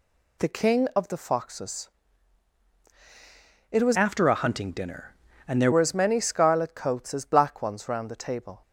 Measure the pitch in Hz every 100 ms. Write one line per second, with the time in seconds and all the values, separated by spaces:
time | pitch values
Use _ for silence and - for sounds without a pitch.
0 | _ _ _ _ 165 - 220 240 254 202
1 | 190 175 - 123 - - 95 - - _
2 | _ _ _ _ _ _ _ _ _ _
3 | - - - - _ _ _ 220 240 226
4 | 208 - 156 113 123 113 98 90 90 -
5 | - _ _ - - 127 127 165 160 185
6 | 196 226 - - 160 160 165 - 139 127
7 | - 143 - 147 147 - 113 104 - 117
8 | 113 113 - 120 101 92 _